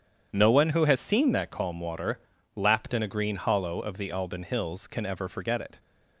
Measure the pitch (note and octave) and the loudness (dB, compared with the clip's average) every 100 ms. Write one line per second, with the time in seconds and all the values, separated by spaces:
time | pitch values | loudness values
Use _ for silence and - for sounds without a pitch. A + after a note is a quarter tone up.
0 | _ _ _ G2 G#2+ C3 D#3 D#3 D3+ C3 | _ _ _ 4 6 6 4 2 2 2
1 | - A3 D4 A2 - - F#2+ E2+ E2+ E2 | 2 2 4 2 -2 -4 -4 -4 -6 -2
2 | F2+ A#2+ _ _ _ - G2+ A2 - A#2 | -4 -4 _ _ _ 0 2 2 0 -4
3 | G#2+ G#2+ G#2 G2 - G#2 F2+ F2+ G#2+ G2 | -2 -2 -2 -2 0 0 0 -4 -6 -6
4 | G2 F2+ F2+ F2+ F#2 B2 F2 F2+ - - | -6 -4 -4 -6 -4 -4 -4 -6 -8 -6
5 | G#2 F#2 F#2 - F#2 A#2 - - _ _ | -6 -6 -6 -6 -4 -4 -4 -14 _ _
6 | _ _ | _ _